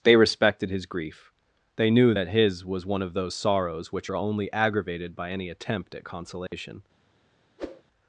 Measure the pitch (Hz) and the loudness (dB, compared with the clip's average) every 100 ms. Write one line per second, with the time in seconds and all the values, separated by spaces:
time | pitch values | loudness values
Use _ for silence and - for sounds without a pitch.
0 | 117 117 107 - 110 - 98 95 90 90 | 8 8 6 4 0 0 -6 -6 -6 -8
1 | 78 - _ _ _ _ _ - 113 117 | -8 -12 _ _ _ _ _ 0 4 6
2 | 123 101 90 113 107 90 92 95 87 98 | 6 4 0 4 2 0 -6 -6 -2 -4
3 | 95 92 90 - 110 98 90 80 90 95 | -2 -4 -6 -2 0 0 0 -6 -8 -8
4 | - 92 101 104 101 107 110 104 87 85 | -4 -4 -2 -2 -4 0 0 0 -4 -8
5 | 87 85 87 95 90 80 - 107 87 73 | -10 -10 -8 -8 -8 -10 -6 -6 -6 -14
6 | - 87 85 90 90 87 - - _ _ | -12 -14 -12 -12 -10 -12 -14 -16 _ _
7 | _ _ _ _ _ _ - - _ _ | _ _ _ _ _ _ -16 -16 _ _